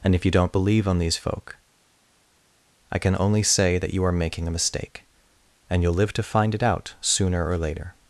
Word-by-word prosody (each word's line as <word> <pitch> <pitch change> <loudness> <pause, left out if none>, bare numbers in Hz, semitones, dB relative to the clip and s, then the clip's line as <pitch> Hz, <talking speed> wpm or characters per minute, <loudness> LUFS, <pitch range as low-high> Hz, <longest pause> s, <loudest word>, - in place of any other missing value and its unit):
And 95 -1 +4
if 90 - -3
you 95 - +3
don't 90 -1 +3
believe 100 +2 +2
on 90 -2 +1
these 85 -1 +1
folk, - - -8 1.3
I - - -2
can 95 -1 +1
only 105 +3 +2
say 95 -3 +4
that 95 - -5
you 95 -1 -1
are 90 - +2
making 85 -1 -3
a - - -4
mistake 85 0 -3 0.6
and 90 -1 0
you'll 85 0 +1
live 100 +4 +1
to 115 - -2
find 110 0 +1
it 105 - -4
out - - -1
sooner 90 -4 +1
or 90 - -1
later. 80 -3 -7
90 Hz, 205 wpm, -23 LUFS, 85-100 Hz, 1.3 s, And